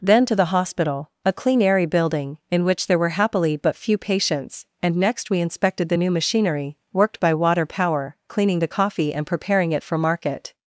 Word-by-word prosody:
Then 215 Hz, +6 st, +6 dB
to 235 Hz, -3 st, 0 dB
the 190 Hz, -2 st, +4 dB
hospital, 170 Hz, -5 st, -2 dB
a 190 Hz, -, +3 dB
clean, 255 Hz, +5 st, +1 dB
airy 190 Hz, -2 st, +4 dB
building, 155 Hz, -3 st, -1 dB
in 175 Hz, 0 st, +1 dB
which 185 Hz, -1 st, 0 dB
there 180 Hz, -, +4 dB
were 170 Hz, 0 st, +1 dB
happily 180 Hz, -3 st, +1 dB
but 150 Hz, -, 0 dB
few 215 Hz, -3 st, -1 dB
patients, 190 Hz, -9 st, -2 dB, 0.2 s
and 175 Hz, -1 st, +1 dB
next 210 Hz, +5 st, 0 dB
we 190 Hz, -3 st, +1 dB
inspected 175 Hz, +1 st, -1 dB
the 175 Hz, -, +2 dB
new 175 Hz, +1 st, +1 dB
machinery, 165 Hz, -5 st, 0 dB, 0.2 s
worked 205 Hz, +3 st, +2 dB
by 170 Hz, -3 st, +3 dB
water 170 Hz, +1 st, +2 dB
power, 155 Hz, -5 st, -2 dB
cleaning 200 Hz, -5 st, +1 dB
the 165 Hz, -, 0 dB
coffee 170 Hz, -5 st, -1 dB
and 150 Hz, +1 st, -3 dB
preparing 175 Hz, +1 st, 0 dB
it 150 Hz, -, -1 dB
for 165 Hz, -, -3 dB
market. 160 Hz, -3 st, -2 dB
175 Hz, 195 wpm, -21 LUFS, 160-195 Hz, 0.2 s, Then